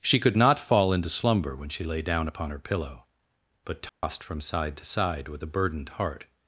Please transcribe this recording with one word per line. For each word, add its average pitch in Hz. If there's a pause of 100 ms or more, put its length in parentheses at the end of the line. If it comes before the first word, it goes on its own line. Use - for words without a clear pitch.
She -
could 113
not 127
fall 98
into 87
slumber 90
when 73
she -
lay 80
down 82
upon 78
her 73
pillow, 71 (600)
but -
tossed -
from 80
side 76
to -
side 85
with 76
a 82
burdened 78
heart. - (240)